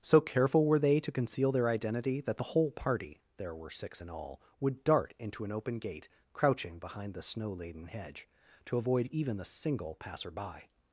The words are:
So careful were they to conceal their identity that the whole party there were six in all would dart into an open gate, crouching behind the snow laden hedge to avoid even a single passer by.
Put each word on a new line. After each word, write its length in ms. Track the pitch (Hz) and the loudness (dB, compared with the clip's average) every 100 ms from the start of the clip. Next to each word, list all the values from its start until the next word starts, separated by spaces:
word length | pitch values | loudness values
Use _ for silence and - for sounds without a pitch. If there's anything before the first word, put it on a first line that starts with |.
So 180 | - 156 | 8 6
careful 460 | 156 131 131 160 | 8 2 4 6
were 140 | 151 151 | 6 4
they 200 | 143 151 | 6 4
to 120 | 151 | 2
conceal 400 | 131 117 - 135 | -2 -2 0 2
their 180 | 131 120 | 4 2
identity 520 | 113 110 117 123 135 | 2 0 -2 -2 -2
that 160 | 127 107 | -2 -2
the 60 | |
whole 280 | - 165 156 | 0 2 2
party 500 | - 139 120 76 - _ - | 0 -2 -2 -4 -14 _ -10
there 180 | 92 | -8
were 140 | 80 80 | -8 -8
six 320 | - - - | -8 -8 -8
in 100 | 85 | -8
all 320 | 82 71 65 _ _ | -10 -10 -14 _ _
would 240 | 135 131 | -2 0
dart 300 | - 151 78 - | 4 4 2 -8
into 260 | 110 - | -10 -6
an 60 | 104 | -6
open 280 | 107 123 117 | -4 -4 -6
gate, 300 | 107 78 - _ _ | -6 -8 -16 _ _
crouching 460 | - 143 131 87 85 | 2 2 2 -4 -10
behind 340 | 87 107 101 | -10 -8 -8
the 100 | 92 | -8
snow 280 | - 113 110 | -6 -4 -4
laden 340 | 92 85 80 85 | -6 -8 -10 -10
hedge 400 | 113 78 73 - _ _ - | -10 -10 -14 -18 _ _ -20
to 120 | - 123 | -2 -2
avoid 300 | 117 127 123 | 2 2 2
even 280 | 156 139 101 | -2 -2 -2
a 60 | |
single 500 | - - 156 127 80 | -4 -4 -2 -2 -4
passer 360 | 80 101 82 90 | -8 -12 -10 -8
by. 380 | 82 101 78 - _ _ | -8 -8 -10 -18 _ _